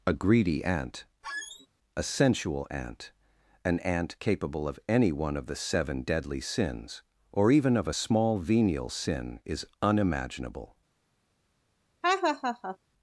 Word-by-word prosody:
A -, -, +5 dB
greedy 95 Hz, -4 st, +3 dB
ant, 80 Hz, -9 st, -3 dB, 0.9 s
a -, -, -1 dB
sensual 70 Hz, -1 st, +1 dB
ant, 65 Hz, -5 st, -9 dB, 0.5 s
an 85 Hz, -2 st, +1 dB
ant 85 Hz, -3 st, -2 dB
capable 75 Hz, -1 st, -2 dB
of 70 Hz, -2 st, -7 dB
any 120 Hz, -3 st, +5 dB
one 75 Hz, -1 st, -3 dB
of 65 Hz, -, -8 dB
the -, -, -7 dB
seven 65 Hz, -1 st, -1 dB
deadly 70 Hz, -1 st, -3 dB
sins, -, -, -4 dB, 0.3 s
or 100 Hz, +3 st, +5 dB
even 135 Hz, -4 st, +6 dB
of 90 Hz, -7 st, -2 dB
a 80 Hz, -, -2 dB
small 110 Hz, +3 st, +2 dB
venial 95 Hz, -, +2 dB
sin, -, -, -4 dB
is -, -, -6 dB, 0.2 s
unimaginable. 80 Hz, -12 st, -1 dB
80 Hz, 120 wpm, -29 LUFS, 70-105 Hz, 0.9 s, even